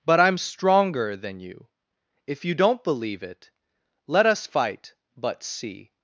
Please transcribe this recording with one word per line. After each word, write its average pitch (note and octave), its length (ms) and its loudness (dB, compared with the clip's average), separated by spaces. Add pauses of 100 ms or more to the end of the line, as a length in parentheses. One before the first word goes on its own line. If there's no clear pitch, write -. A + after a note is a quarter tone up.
But E3 140 6
I'm F#3 180 4
stronger F#3 760 0
than G2 240 -12
you: F#2 280 -16 (600)
if C#3+ 160 -8
you F3 120 -2
don't A3+ 280 2
believe A2 400 -4
it, - 280 -16 (560)
let F#3+ 180 4
us A3 220 0
fight - 480 -4 (220)
but A#2+ 280 -6
see." G2+ 480 -12 (120)